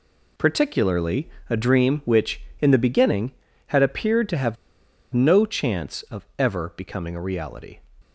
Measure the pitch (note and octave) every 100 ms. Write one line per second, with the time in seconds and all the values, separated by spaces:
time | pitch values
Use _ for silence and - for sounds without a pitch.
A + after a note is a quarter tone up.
0 | _ _ _ _ D3+ - D4 - G2 F2
1 | E2 G#2 E3 - - A2+ A#2+ C3 B2+ D3
2 | C3 A2+ G#2+ - - - C#3+ C3 B2 F3
3 | B3+ G#2 A#2+ _ _ _ _ C#3 C3+ -
4 | G#3+ A3+ A3+ D3+ C3 A2+ _ _ _ _
5 | _ B2 C3+ G3 A3 - C3 F#2 D2 -
6 | - G#2 _ - C3 F#2+ E2 - F#2+ G2
7 | E2+ E2+ F#2 F#2 D2+ A1+ - - - -
8 | _